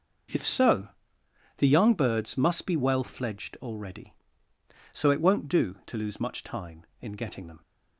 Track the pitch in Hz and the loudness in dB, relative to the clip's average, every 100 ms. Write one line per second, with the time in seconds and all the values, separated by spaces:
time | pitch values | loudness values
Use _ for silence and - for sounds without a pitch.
0 | _ _ _ - - - 262 110 101 _ | _ _ _ -4 -4 4 4 4 -2 _
1 | _ _ _ _ _ _ 139 147 220 196 | _ _ _ _ _ _ 4 6 6 4
2 | 127 113 110 - 156 - - 165 131 131 | 2 2 -2 0 0 0 -2 0 2 0
3 | 127 - 123 104 - - 127 107 101 90 | -2 -6 -6 -6 -12 -10 -8 -6 -8 -10
4 | - _ _ _ _ _ _ - - - | -16 _ _ _ _ _ _ -20 -20 0
5 | 143 143 175 202 151 175 104 92 - 110 | 2 4 4 2 2 0 0 -4 -8 -4
6 | 107 - 120 - - 117 85 82 _ _ | -4 -4 -6 -6 -8 -8 -8 -14 _ _
7 | 107 101 107 - 85 82 _ _ _ | -12 -8 -8 -8 -14 -16 _ _ _